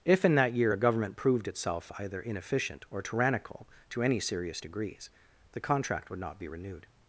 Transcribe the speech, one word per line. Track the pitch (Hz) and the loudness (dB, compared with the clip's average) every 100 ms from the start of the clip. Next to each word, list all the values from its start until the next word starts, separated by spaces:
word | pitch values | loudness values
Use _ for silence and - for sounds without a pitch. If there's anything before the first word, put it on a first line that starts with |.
If, | 175 185 | 6 6
in | 190 | 6
that | 147 127 | 6 4
year, | 120 117 | 4 2
a | 98 | 6
government | 120 113 101 - | 4 4 0 2
proved | 135 123 101 | 2 4 0
itself | - - 85 - - | -4 -4 -4 -6 -10
either | 98 95 | -8 -6
inefficient | 113 101 - 135 - - - | -6 -8 -2 -2 -2 -8 -8
or | 101 | -8
tyrannical, | - 113 127 120 - - - - _ | -4 0 0 0 -4 -16 -18 -20 _
to | 120 | -2
any | 123 117 | 0 0
serious | - 92 87 80 | -2 -4 -4 -8
degrees, | - 101 104 87 - _ _ _ _ | -10 -8 -8 -8 -20 _ _ _ _
the | - | -10
contract | - 139 - 85 - | 0 0 0 -4 -6
would | 95 | -10
not | 90 - | -8 -10
be | |
renewed. | 82 82 95 85 - _ | -12 -10 -10 -12 -16 _